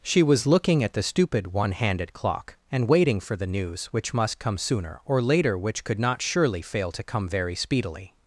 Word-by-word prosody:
She 180 -4 +5
was 145 -5 +4
looking 170 -2 +5
at 105 - -2
the 105 - -1
stupid 120 - 0
one 100 -1 0
handed 95 -5 -2
clock, - - -5
and 130 -3 0
waiting 150 - +5
for 110 - -6
the 100 -1 -5
news 90 -2 -5
which 115 -2 -3
must 110 -2 0
come 115 -7 -3
sooner 85 - -3
or 135 -2 +2
later, 140 - +3
which 110 +4 -4
could 115 -2 -3
not 125 +1 0
surely 145 - +1
fail 95 -2 -4
to - - -8
come 110 -6 -4
very 90 -2 -3
speedily. 95 - -3
110 Hz, 210 wpm, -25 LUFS, 95-135 Hz, -, She